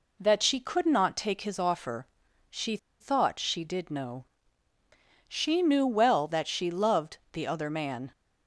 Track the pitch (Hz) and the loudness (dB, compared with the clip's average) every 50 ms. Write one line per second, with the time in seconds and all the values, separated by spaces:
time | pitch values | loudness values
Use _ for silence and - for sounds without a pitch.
0 | _ _ _ _ 185 208 214 202 - - - 254 - - - 359 349 339 294 208 | _ _ _ _ 4 4 4 4 4 0 0 -2 -6 -2 -2 2 4 4 4 6
1 | 190 165 160 - - 214 196 - - 208 190 - 180 175 175 - - 131 117 117 | 4 2 0 -2 -2 -2 -4 -2 -4 -8 -4 0 0 0 0 0 -4 -8 -8 -8
2 | 123 _ _ _ _ _ _ _ _ _ - - - 233 220 190 _ _ _ _ | -10 _ _ _ _ _ _ _ _ _ -10 -8 -6 -6 -6 -6 _ _ _ _
3 | - - 285 262 202 113 - - - - - 170 165 160 180 185 170 - 151 139 | -6 -2 2 2 2 2 0 -4 -6 -6 -4 -6 -6 -4 -6 -6 -4 -4 -6 -6
4 | 131 123 120 131 123 _ _ _ _ _ _ _ _ _ _ _ _ _ _ _ | -6 -6 -8 -12 -14 _ _ _ _ _ _ _ _ _ _ _ _ _ _ _
5 | _ _ _ _ _ _ - - - 302 320 359 370 311 277 277 269 262 220 208 | _ _ _ _ _ _ -6 -4 0 0 2 2 4 4 4 4 2 2 4 4
6 | 226 262 226 151 147 151 165 160 151 - - - 185 175 170 180 208 226 214 170 | 4 4 4 2 0 0 -2 -4 -2 -4 -4 -4 -4 -4 -2 0 0 2 2 0
7 | 151 160 - _ _ _ - 170 147 117 160 156 151 151 151 160 151 139 131 117 | -2 -4 -16 _ _ _ -8 -6 -4 -4 -4 -4 -4 -6 -4 -4 -4 -4 -6 -8
8 | 131 131 _ _ _ _ _ _ _ | -8 -12 _ _ _ _ _ _ _